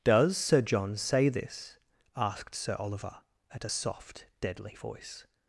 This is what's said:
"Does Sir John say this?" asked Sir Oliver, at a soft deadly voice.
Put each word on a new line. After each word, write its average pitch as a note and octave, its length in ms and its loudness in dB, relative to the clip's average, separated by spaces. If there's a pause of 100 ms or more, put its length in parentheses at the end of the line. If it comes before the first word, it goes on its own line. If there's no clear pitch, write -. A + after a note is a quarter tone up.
"Does B2+ 320 6
Sir - 260 4
John G#2 360 0
say C3+ 320 2
this?" - 480 -8 (380)
asked G#2 400 -4
Sir - 220 -4
Oliver, G2+ 400 -6 (340)
at - 140 -10
a G#2+ 40 -6
soft - 580 -6 (140)
deadly - 360 -6
voice. - 520 -12 (240)